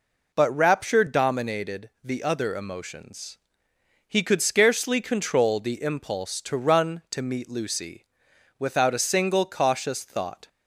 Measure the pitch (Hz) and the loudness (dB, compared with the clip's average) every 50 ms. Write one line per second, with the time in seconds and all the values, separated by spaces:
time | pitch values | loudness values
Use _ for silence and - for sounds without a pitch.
0 | _ _ _ _ _ _ _ - 147 123 131 147 160 170 196 - - - - 226 | _ _ _ _ _ _ _ 2 2 2 4 4 4 4 4 4 2 2 2 2
1 | 214 147 127 143 131 131 127 127 117 117 107 104 101 98 98 98 107 107 _ _ | 2 4 2 2 2 2 2 0 -4 -4 -4 -6 -6 -6 -8 -10 -12 -16 _ _
2 | - 127 131 117 - 147 165 139 127 110 95 98 101 98 92 90 87 - - 78 | -8 -8 -6 -4 -2 -4 -2 -2 -2 -4 -4 -6 -8 -8 -10 -10 -10 -12 -14 -16
3 | - - - - - - - _ _ _ _ _ _ _ _ _ _ _ _ _ | -18 -18 -16 -16 -16 -16 -16 _ _ _ _ _ _ _ _ _ _ _ _ _
4 | _ _ - 214 190 - 208 175 - - - 202 214 226 226 - - 247 247 247 | _ _ 0 0 2 2 2 2 2 0 4 6 6 6 4 2 -2 -2 -2 -2
5 | - - 247 208 - - - 135 117 113 107 107 107 120 123 - - 151 151 139 | 0 -2 -4 -2 -2 0 2 4 4 4 2 0 -2 -6 -6 -4 -4 -6 -6 -6
6 | - - 107 95 92 - - - _ - 147 127 120 151 160 165 160 165 165 170 | -6 -6 -6 -6 -6 -8 -10 -10 _ -6 -6 -2 2 4 4 4 2 0 -6 -12
7 | _ _ - 143 131 127 127 123 120 - 123 120 110 101 - - 87 85 - - | _ _ -8 -6 -4 -4 -6 -6 -8 -8 -6 -6 -6 -4 -6 -8 -8 -10 -14 -18
8 | _ _ _ _ _ _ _ _ _ _ _ _ 135 135 - 143 127 127 123 120 | _ _ _ _ _ _ _ _ _ _ _ _ -6 -2 2 2 2 2 2 0
9 | - - - 185 185 190 185 190 185 185 - - 143 131 131 - - 143 - - | -2 2 2 2 2 2 2 0 0 0 0 2 2 2 2 0 -4 -6 -6 -6
10 | - _ - 110 92 87 - _ - _ _ _ _ | -10 _ -6 -6 -6 -6 -10 _ -20 _ _ _ _